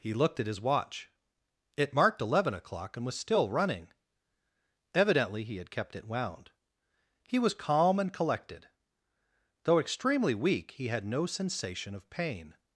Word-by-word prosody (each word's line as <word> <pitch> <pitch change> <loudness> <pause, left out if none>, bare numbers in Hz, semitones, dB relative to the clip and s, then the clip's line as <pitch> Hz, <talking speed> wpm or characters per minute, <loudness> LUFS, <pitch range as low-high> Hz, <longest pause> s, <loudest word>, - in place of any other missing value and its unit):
He 110 0 -5
looked 160 +4 +2
at 125 - -1
his 110 -2 -4
watch. 135 +6 -1 0.7
It - - +1
marked - - +5
eleven - - +2
o'clock - - -11
and 120 - -5
was 125 - -4
still - - +2
running. - - -1 1.0
Evidently 105 +4 +4
he 110 -2 -8
had 90 - -12
kept - - -7
it - - -12
wound. 115 -6 -5 0.8
He 255 - +1
was 220 -5 +3
calm 170 +3 +4
and 195 -2 0
collected. 170 -4 -3 1.0
Though 165 +1 +6
extremely 255 - +2
weak, 180 +1 0
he 130 -3 -6
had 115 -3 -3
no 135 +11 -1
sensation 175 - -4
of 100 0 -14
pain. 105 - -6
130 Hz, 155 wpm, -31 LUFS, 110-180 Hz, 1.0 s, Though